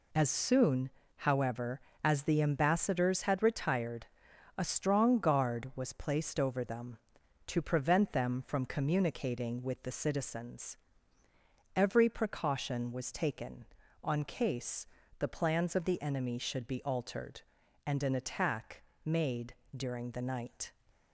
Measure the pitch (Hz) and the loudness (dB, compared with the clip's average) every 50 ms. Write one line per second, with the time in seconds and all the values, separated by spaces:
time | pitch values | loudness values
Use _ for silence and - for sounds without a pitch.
0 | _ _ - 156 151 131 - - - - 247 269 247 156 131 127 131 131 - - | _ _ 2 2 2 2 2 -4 2 4 6 6 8 6 6 2 0 -2 -8 -16
1 | _ _ _ - - 147 139 135 139 131 117 120 123 120 127 - - - _ _ | _ _ _ -2 2 2 4 4 2 2 0 -2 -4 -4 -4 -8 -10 -20 _ _
2 | - 156 151 139 143 - 151 151 151 147 143 - 151 147 165 165 - - 185 170 | 2 2 2 2 2 2 4 4 4 2 2 4 4 4 4 2 2 0 2 2
3 | 180 185 190 - - - 196 185 214 226 226 - - 170 135 123 117 117 120 117 | 2 2 2 0 2 0 2 4 4 2 2 2 -2 0 0 0 -2 -4 -6 -8
4 | - _ _ _ _ - - - - - _ - 175 - - - - 190 202 208 | -10 _ _ _ _ -20 -20 -20 -20 -14 _ -6 -4 -4 -4 -2 2 4 4 6
5 | 220 247 254 220 - 165 143 139 131 120 120 117 117 135 - 131 127 - - - | 6 6 4 4 4 4 4 4 2 2 0 -4 -6 -6 -6 -6 -8 -8 -8 -8
6 | - - 143 151 - - - - 139 135 123 131 123 - 120 117 120 123 117 - | -4 -2 0 0 -2 -2 0 0 0 0 0 -4 -4 -4 -6 -8 -8 -12 -12 -16
7 | _ _ _ _ _ _ _ _ - - - 175 156 - - 156 131 156 180 190 | _ _ _ _ _ _ _ _ -14 -4 -2 -2 0 2 0 0 4 4 4 4
8 | 208 - - 139 123 123 123 131 - - - 165 160 - - 151 135 143 170 190 | 4 4 2 0 0 2 0 -4 -4 -2 -2 -2 -2 -2 -2 -2 0 2 2 2
9 | 190 160 - - - 127 120 123 123 117 120 123 127 131 127 - - 127 - - | 2 0 -2 -2 -4 -4 -2 -2 -4 -4 -4 -4 -4 -4 -6 -4 -6 -10 -8 -2
10 | - 156 139 143 127 - - 117 120 120 123 123 - - - _ _ _ _ _ | -2 -2 -2 -2 -4 -4 -8 -10 -10 -10 -12 -12 -14 -14 -14 _ _ _ _ _
11 | _ _ _ _ _ _ _ _ _ _ _ _ _ _ - 185 196 202 - 233 | _ _ _ _ _ _ _ _ _ _ _ _ _ _ 2 2 2 4 6 6
12 | 233 233 - - - - - - - 151 139 127 - - 127 120 120 120 120 127 | 4 4 2 -2 -4 -4 -2 -2 -2 0 0 -2 -4 -4 -4 -4 -2 -4 -6 -6
13 | 127 - - - 170 151 - - 120 123 127 127 117 - - - _ _ _ _ | -8 -8 -6 -2 -2 -2 -2 -4 -12 -12 -12 -16 -18 -20 -20 -20 _ _ _ _
14 | - 160 151 147 147 - - - 240 202 131 120 - - - - - - - - | -4 -2 -2 -2 -2 -4 -4 -2 -2 0 0 -2 -6 -8 -10 -10 -12 -16 -20 -20
15 | _ _ - - - 135 - - 175 160 160 165 175 170 - 185 165 185 180 - | _ _ -6 -4 -4 -4 -2 -2 0 2 2 2 0 0 0 0 0 0 -2 0
16 | - 147 139 135 127 123 120 123 - - - 135 120 - 135 123 - 143 131 123 | 0 -2 -2 0 -2 -2 -4 -4 -4 -4 -4 -6 -4 -4 -6 -4 -2 -2 -2 -2
17 | 120 - - 127 127 - - - _ _ _ _ _ _ _ _ _ 147 143 139 | -4 -4 -8 -8 -8 -8 -14 -18 _ _ _ _ _ _ _ _ _ -2 -2 0
18 | 143 135 135 127 - - - - 190 156 117 110 - _ - - - _ _ _ | 0 0 0 -2 -2 -6 -2 0 0 0 0 -4 -8 _ -20 -20 -20 _ _ _
19 | _ 156 160 165 160 139 123 120 120 120 - _ _ _ - 123 135 127 123 120 | _ -2 0 0 0 0 -2 -4 -6 -10 -14 _ _ _ -8 -6 -4 -4 -4 -4
20 | 120 123 120 123 123 127 131 123 117 - _ _ - - _ _ _ _ _ _ | -6 -6 -6 -4 -4 -2 -4 -4 -6 -8 _ _ -12 -12 _ _ _ _ _ _
21 | _ _ | _ _